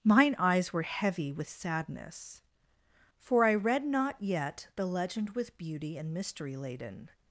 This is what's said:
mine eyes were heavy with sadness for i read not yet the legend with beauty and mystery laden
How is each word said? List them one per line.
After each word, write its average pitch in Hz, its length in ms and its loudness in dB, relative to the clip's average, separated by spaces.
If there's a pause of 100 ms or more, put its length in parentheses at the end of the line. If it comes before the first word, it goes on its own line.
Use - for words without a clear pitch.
mine 247 360 8
eyes 180 340 4
were 165 80 0
heavy 175 500 -2
with 147 160 -6
sadness - 920 -8 (760)
for 233 260 4
i 220 80 6
read 226 320 2
not 277 340 0
yet 170 560 -4
the 190 120 -2
legend 185 440 -2
with 240 280 -6
beauty 156 360 -6
and 156 160 -6
mystery 160 440 -6
laden 123 560 -10 (180)